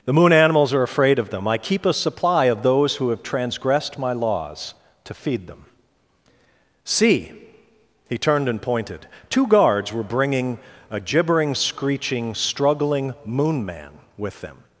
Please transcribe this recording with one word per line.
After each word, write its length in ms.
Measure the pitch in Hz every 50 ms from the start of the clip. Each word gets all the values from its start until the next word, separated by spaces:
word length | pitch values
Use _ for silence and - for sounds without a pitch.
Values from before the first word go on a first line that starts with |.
| _
The 80 | - 143
Moon 200 | 156 175 170 165
animals 400 | 156 160 160 160 151 147 123 139
are 80 | 135
afraid 380 | 127 120 - - 135 135 139 127
of 100 | 107 -
them. 180 | - 98 98
I 100 | 107 110
keep 280 | 113 - - 190 190 -
a 80 | 190 160
supply 520 | - - 160 - - - 175 180 160 131
of 180 | 127 117 104 110
those 320 | 127 131 139 143 139 139
who 140 | - 135 123
have 120 | 117 107
transgressed 800 | - - - 131 123 123 110 - - 131 135 147 147 - - -
my 140 | 135 127 123
laws 600 | 120 117 113 104 85 78 76 76 - - - - _ _ _ _ _ _
to 100 | - -
feed 340 | - - 151 131 107 90
them. 180 | 82 - - - _ _ _ _ _ _ _ _ _ _ _ _ _ _ _ _ _ _ _ _ _ _ _ _
See!" 480 | - - - 214 233 180 110 85 - - - - - _ _ _ _ _ _ _ _ _ _ _ _
He 80 | 123
turned 320 | 110 - 156 147 147 143 127
and 120 | 113 101
pointed. 440 | - 123 123 117 107 - 90 80 - - - - - _
Two 180 | - 254 269
guards 460 | 220 214 208 180 127 101 104 101 - 107
were 100 | 117 107
bringing 560 | 95 117 127 135 139 139 127 127 127 120 110 - - - - - _
a 100 | 110 104
gibbering, 560 | 92 - - 156 156 160 170 160 156 147 131
screeching, 800 | - - - - - 139 139 139 135 - - 135 120 117 117 107
struggling 800 | - - - - - 143 143 151 147 147 147 147 139 135 135 127 - -
Moon 400 | 107 117 135 147 156 160 139 104
man 260 | 92 85 78 73 73 73 73 _ _ _
with 240 | - 104 98 - -
them. 220 | - 78 69 65 _ _ _ _